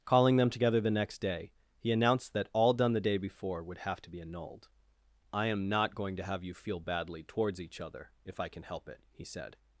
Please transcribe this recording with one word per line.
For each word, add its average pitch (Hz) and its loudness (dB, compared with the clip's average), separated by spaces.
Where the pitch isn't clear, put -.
Calling 127 6
them 123 6
together 117 2
the 107 2
next 104 -2
day, 87 -4
he 113 -2
announced 120 2
that 101 -2
all 113 6
done 120 4
the 110 2
day 101 0
before 92 -6
would 87 -10
have 95 -6
to - -18
be 87 -10
annulled. 87 -12
''I 107 0
am 101 0
not 107 2
going 98 -4
to 90 -6
have 92 -4
you 90 -8
feel 98 -6
badly 85 -4
towards 101 -2
each - -12
other, - -12
if - -12
I - -4
can - -12
help - -10
it," - -16
he - -16
said. - -12